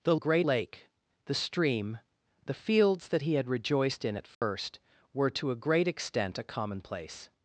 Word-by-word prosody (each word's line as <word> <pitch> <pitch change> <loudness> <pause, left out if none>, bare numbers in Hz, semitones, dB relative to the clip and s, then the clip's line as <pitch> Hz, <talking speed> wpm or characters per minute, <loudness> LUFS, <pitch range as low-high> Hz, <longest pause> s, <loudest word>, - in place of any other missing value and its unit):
The 165 0 +5
great 160 +2 +3
lake, 130 -7 -1 0.4
the 140 - -2
stream, 115 - 0 0.5
the 140 - -3
fields 200 0 +4
that 165 -4 0
he 160 0 +1
had 135 -3 +1
rejoiced 135 +2 +1
in 105 - -2
at 100 - -8
first - - -4 0.3
were 135 0 +2
to 135 -4 -1
a - - -3
great 160 +8 +3
extent 105 - -2
a - - -5
commonplace. 100 -4 -8
140 Hz, 170 wpm, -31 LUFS, 115-165 Hz, 0.5 s, The